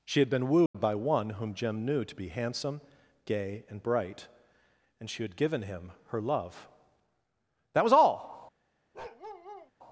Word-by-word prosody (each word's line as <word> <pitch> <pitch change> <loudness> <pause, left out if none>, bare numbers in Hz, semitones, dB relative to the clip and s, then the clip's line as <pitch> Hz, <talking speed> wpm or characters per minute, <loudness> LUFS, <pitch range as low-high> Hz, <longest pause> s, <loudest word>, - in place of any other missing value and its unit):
She 145 - +1
had 135 -2 +5
been 130 -1 0
wooed 165 +2 +4
by 110 -2 +1
one 115 -1 0
whom 110 0 -7
Jem 110 +2 -4
knew 140 -1 0
to - - -14
be 95 -2 -10
handsome, 125 +6 -4 0.4
gay, 105 0 -4
and 105 -2 -13
bright, 115 -4 -2 0.7
and 110 - -12
she 115 - -5
had 105 -5 -8
given 150 -4 0
him 90 -3 -11 0.2
her - - -4
love. - - -4 1.0
That - - +5
was 230 +3 +5
all! 310 +3 +6
115 Hz, 150 wpm, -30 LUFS, 105-140 Hz, 1.0 s, all